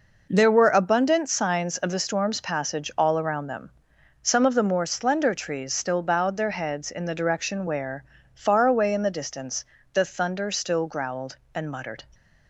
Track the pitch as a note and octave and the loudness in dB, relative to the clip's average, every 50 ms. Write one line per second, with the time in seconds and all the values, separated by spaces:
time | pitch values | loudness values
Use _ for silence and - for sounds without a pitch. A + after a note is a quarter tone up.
0 | _ _ _ _ _ _ F3+ F#3+ A3 A3 A3 A3+ A3+ G#3+ - G3+ F#3 F3+ G#3+ A#3+ | _ _ _ _ _ _ 4 6 6 8 8 8 6 8 6 4 4 4 4 4
1 | C4 C4+ D#4+ E4 D#4 - - - A3 F#3 F3 F3 F3 F3 F3 - - F3+ F#3 F#3 | 4 4 4 2 2 -2 -2 -2 0 0 0 0 -2 -4 -4 -4 -4 -2 -2 -4
2 | - - G#3+ G3 G3 G#3 A3 - - - F3 D3+ C#3+ - - D#3 D3 - - - | -4 -2 -2 -2 0 -2 -2 -4 -6 -4 -4 -4 -4 -4 -6 -6 -8 -4 0 2
3 | D#3 D#3 D#3+ D#3+ D#3+ D#3+ D3+ D3 C#3+ C#3 B2+ F2 C2 - _ _ _ _ _ _ | 2 2 2 0 -2 -2 -4 -4 -6 -8 -10 -10 -12 -16 _ _ _ _ _ _
4 | _ _ _ _ _ - - A#3+ B3+ C4+ A#3+ A#3+ G#3+ G3 F#3 F3+ E3+ E3 - - | _ _ _ _ _ 0 2 4 4 4 4 2 2 2 2 0 0 -2 -4 -2
5 | A3 B3 C#4 D#4+ D4 A#3+ F#3 - - - D3+ C#3 C3 C3 - - - - F3 F3+ | 0 0 2 2 2 0 0 -2 -6 -8 -6 -6 -6 -6 -6 -4 -2 -2 -2 -2
6 | E3+ F3 E3+ E3+ F3+ G3 G3 G3+ G#3+ G#3+ F#3+ F#3+ E3 D3+ D3 C#3+ D3 - - - | 0 0 0 2 0 0 -2 -2 -4 -4 -2 -4 -4 -4 -4 -6 -8 -10 -8 -6
7 | F3 E3+ E3 E3 E3 E3 E3 E3 - - G3+ G3 F#3+ E3+ D3+ C#3 C3+ C3 C3 C#3 | -6 -4 -4 -2 0 0 0 0 -2 -6 -4 -4 -4 -4 -4 -4 -4 -6 -8 -10
8 | - _ - - _ _ _ - - G#3+ G3+ A3 A#3+ B3+ B3+ A3+ G#3 G3+ G#3 G3+ | -12 _ -20 -20 _ _ _ -2 2 2 4 6 6 4 4 4 2 2 0 0
9 | G#3 G3+ F3+ D#3+ C#3 - - C#3 C3 B2+ - - - _ _ _ _ _ _ F#3+ | 0 -2 -2 -2 -8 -8 -10 -10 -10 -8 -8 -10 -10 _ _ _ _ _ _ 0
10 | F#3 - - - F3+ F3+ F#3 F#3 G3+ G#3 F#3+ - - - E3+ E3 E3 D#3+ D3+ D3+ | 0 0 -2 -4 -2 -2 -2 -4 -4 -4 -4 -6 -2 0 0 0 0 -2 -4 -6
11 | C3+ B2+ B2+ C3 C3 C3 - _ _ _ _ D#3+ D#3+ D3+ C#3 B2+ B2 A#2 A2 - | -6 -4 -6 -8 -8 -10 -12 _ _ _ _ -8 -6 -6 -8 -8 -10 -10 -12 -14
12 | - _ _ _ _ _ _ _ _ | -16 _ _ _ _ _ _ _ _